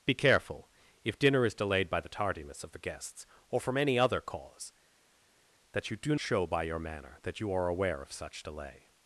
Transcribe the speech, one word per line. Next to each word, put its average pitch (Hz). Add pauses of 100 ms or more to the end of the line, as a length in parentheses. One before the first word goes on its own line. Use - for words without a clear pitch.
Be 139
careful, 113 (340)
if 110
dinner 139
is 107
delayed 98
by 85
the -
tardiness 80
of 82
the -
guests, - (240)
or 123
from 127
any 139
other 120
cause, - (1000)
that -
you 110
do 147
show 98
by 82
your 82
manner 78
that -
you 107
are 90
aware 87
of -
such -
delay. 73 (180)